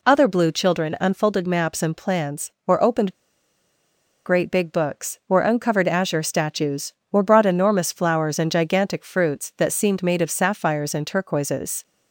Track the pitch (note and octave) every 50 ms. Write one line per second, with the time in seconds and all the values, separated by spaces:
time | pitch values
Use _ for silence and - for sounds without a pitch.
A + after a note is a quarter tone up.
0 | _ B3+ C#4 D4 C#4+ G#3 F3+ F3+ E3+ D#3+ D#3 - - F#3 E3+ - D#3+ D#3 E3+ -
1 | - F#3+ F#3+ - - G#3+ G3+ G3+ F3 F3+ F3+ F3 E3 D#3+ - - F3+ D#3+ D#3+ -
2 | - G#3 F#3 F3 D3+ C#3+ D3 D3+ - - _ _ _ - F#3 - - A#3 A#3 -
3 | G#3+ F#3 _ _ _ _ _ _ _ _ _ _ _ _ _ _ _ _ _ _
4 | _ _ _ _ _ - F3+ F3+ E3+ - - F#3 F3 D#3+ - E3+ D#3 C#3+ - _
5 | - - - _ _ _ F#3+ F3+ - G#3 A#3 A#3+ - A#3+ G#3+ G3+ F3+ D#3+ E3 F3+
6 | F#3+ - - D#3+ D#3+ - - F3 D#3 D3+ - - D#3 C#3+ C#3 C#3+ - - _ _
7 | _ _ - G3+ G3 G3+ G#3+ A3 G#3+ G3 F3+ F3+ F#3 G#3 G#3 F#3+ D#3+ - - -
8 | F3+ E3+ E3 D#3+ D#3 D#3 D3 - D#3+ D#3+ - E3+ E3 D#3+ - F#3 G3+ - - D#3+
9 | - - - F#3+ F3 D3+ C#3+ - - - _ - - - - - - G3+ G3 F#3
10 | F3+ F3 F3 F3 E3+ D#3 - - F#3+ F#3 G#3 - - E3 D3+ D3 D3 D3 - D3+
11 | D3+ - - F#3+ F#3 - - D3 C#3+ - C#3+ C3 - - - - - _ _ _
12 | _ _